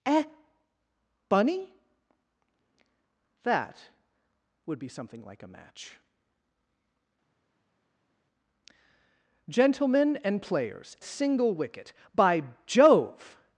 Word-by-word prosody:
Eh, 300 +4 +2 1.1
Bunny? 320 - 0 1.7
That - - -4 0.8
would 155 -3 -8
be 135 - -12
something 120 -3 -16
like 100 -1 -21
a - - -18
match. 90 - -20 3.5
Gentlemen 275 +3 +2
and 200 -4 -4
Players - - -6
single 265 -5 -1
wicket, 465 - -10 0.2
by 175 -4 +3 0.2
Jove!" 275 +7 +4
245 Hz, 70 wpm, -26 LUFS, -, 3.5 s, Jove